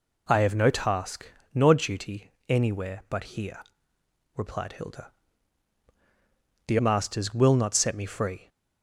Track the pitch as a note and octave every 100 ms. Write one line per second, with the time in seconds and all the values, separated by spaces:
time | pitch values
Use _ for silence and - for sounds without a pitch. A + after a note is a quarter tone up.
0 | _ _ - A2+ G#2 G#2 A2+ - - F#2+
1 | - - - _ _ B2+ C#3+ D#3 - F#2+
2 | - G2+ - _ - B2 A#2+ G2 F#2 F#2+
3 | _ G2+ - - G2 - - _ _ _
4 | _ _ _ - G#2 - G2 - - -
5 | - _ _ _ _ _ _ _ _ _
6 | _ _ _ _ _ _ - A2 A2+ G#2
7 | - A2+ F#2+ A2+ C3+ C3 G#2+ - - G#2
8 | G2 - G#2 F#2 - _ _ _